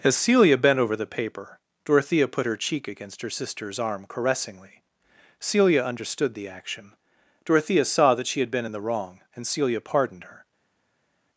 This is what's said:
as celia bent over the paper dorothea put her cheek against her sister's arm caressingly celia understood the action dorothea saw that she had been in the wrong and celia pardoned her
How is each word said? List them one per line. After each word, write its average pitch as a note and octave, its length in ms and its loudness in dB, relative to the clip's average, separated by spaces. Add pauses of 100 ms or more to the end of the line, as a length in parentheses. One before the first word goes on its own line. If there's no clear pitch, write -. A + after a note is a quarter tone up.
as C#3 120 4
celia A3 420 6
bent C3 220 4
over A2 160 0
the G#2+ 100 -4
paper - 540 -10 (260)
dorothea C#3+ 420 2
put B2+ 200 -4
her A2+ 100 -4
cheek - 300 -6
against G2+ 340 -14
her A#2 80 -8
sister's G#2 480 -10
arm G#2+ 300 -6
caressingly A#2 720 -4 (580)
celia F#3 440 4
understood A#2+ 500 -4
the G2+ 140 -10
action F#2+ 460 -12 (520)
dorothea D#3 400 2
saw C3+ 300 4
that B2 100 -6
she - 140 -4
had B2 100 -2
been A#2+ 160 -2
in A2+ 80 -8
the G#2+ 80 -8
wrong G2+ 400 -6 (160)
and A#2+ 100 -10
celia B2 360 -2
pardoned A#2+ 420 -2
her - 220 -20 (920)